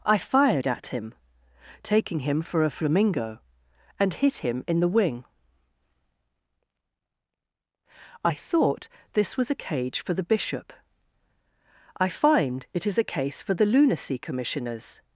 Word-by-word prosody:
"I 215 0 +5
fired 260 - +3
at 125 -3 -2
him, 110 -3 -6 0.7
taking 210 -7 +1
him 145 +3 0
for 165 -1 0
a 155 - +2
flamingo, 150 - 0 0.6
and 195 -2 +2
hit 280 +6 +2
him 125 +1 -3
in 170 0 +1
the 175 - +4
wing." 175 - +1 3.0
"I 170 - +3
thought 320 - 0 0.3
this 210 +4 +1
was 255 +1 0
a - - +1
cage 130 - -3
for 180 - -2
the 190 - -2
Bishop. 215 +5 -1 1.2
I 185 0 +2
find 145 - +2
it 175 +4 -1
is 205 - -1
a 230 - +5
case 140 -7 -3
for 195 - 0
the 215 +3 +3
Lunacy 250 - +3
Commissioners." 120 -2 -5
170 Hz, 135 wpm, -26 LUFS, 130-210 Hz, 3.0 s, I